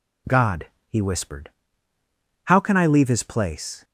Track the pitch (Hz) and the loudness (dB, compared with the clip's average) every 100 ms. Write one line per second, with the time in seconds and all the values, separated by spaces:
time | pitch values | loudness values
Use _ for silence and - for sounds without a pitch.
0 | _ _ - 127 113 82 - _ _ 113 | _ _ -2 0 0 -2 -10 _ _ -4
1 | 98 90 - 71 76 _ _ _ _ _ | -2 -4 -8 -14 -16 _ _ _ _ _
2 | _ _ _ _ - 185 185 190 170 147 | _ _ _ _ 2 2 4 2 4 4
3 | 131 120 - 117 92 76 - - _ | 4 0 -2 -4 -4 -6 -14 -16 _